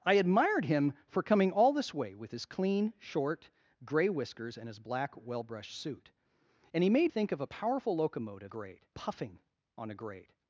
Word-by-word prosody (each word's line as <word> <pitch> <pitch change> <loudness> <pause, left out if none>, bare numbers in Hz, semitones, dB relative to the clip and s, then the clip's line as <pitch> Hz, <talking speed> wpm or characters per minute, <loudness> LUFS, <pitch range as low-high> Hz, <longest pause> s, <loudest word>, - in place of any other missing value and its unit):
I 185 - +6
admired 200 - +5
him 145 -2 +3
for 185 - 0
coming 195 -2 +5
all 230 +8 +7
this 285 -3 -2
way 120 -10 -5
with 110 +2 -14
his 120 0 -7
clean, 200 +3 0
short, 155 -5 -3 0.4
gray 155 +9 +3
whiskers 120 - -5
and 115 0 -11
his 110 -2 -13
black, 125 +5 -4
well 120 -1 -5
brushed 110 -3 -11
suit. - - -9 0.6
And 165 +2 +3
he 185 - +6
made 300 +9 +5
think 220 -11 -1
of - - -2
a - - -3
powerful 245 +2 -2
locomotive 105 -11 -4
grade 100 -3 -13
puffing - - -8 0.4
on 115 -1 -9
a - - -9
grade. 100 -3 -13
150 Hz, 190 wpm, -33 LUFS, -, 0.6 s, all